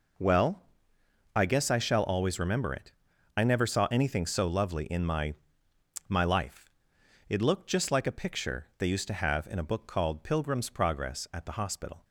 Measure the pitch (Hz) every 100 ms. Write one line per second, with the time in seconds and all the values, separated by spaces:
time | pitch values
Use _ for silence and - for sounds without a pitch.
0 | _ _ - 90 160 202 _ _ _ _
1 | _ _ _ 110 95 131 - 120 - 113
2 | 95 92 95 90 90 117 98 67 - _
3 | _ _ _ - 117 123 117 - 101 120
4 | 139 98 85 - 90 92 101 80 - 87
5 | 85 80 76 73 _ _ _ _ _ -
6 | _ 95 87 92 62 - - _ _ _
7 | _ _ _ 101 117 190 - 185 - 135
8 | 127 - - - - 64 - _ 90 95
9 | - 110 80 73 76 95 80 110 - 101
10 | 82 78 - 156 139 127 - - 87 73
11 | 65 - - 85 - 85 101 - 71 -
12 | _